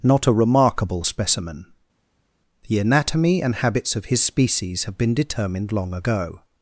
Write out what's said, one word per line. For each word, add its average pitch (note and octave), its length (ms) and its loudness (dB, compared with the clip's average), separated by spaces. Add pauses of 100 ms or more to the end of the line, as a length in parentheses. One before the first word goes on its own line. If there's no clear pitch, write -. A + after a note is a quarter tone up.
'Not C3+ 220 4
a B2 80 6
remarkable A2 680 2
specimen; E2+ 640 -4 (1040)
the G#2+ 100 2
anatomy D#3+ 640 2
and B2 140 -2
habits A#2+ 420 -2
of A2 100 -6
his A#2+ 160 0
species - 640 -2
have G2+ 140 -8
been A#2 160 2
determined G#2 580 -4
long F#2 220 -4
ago. F#2 480 -4 (180)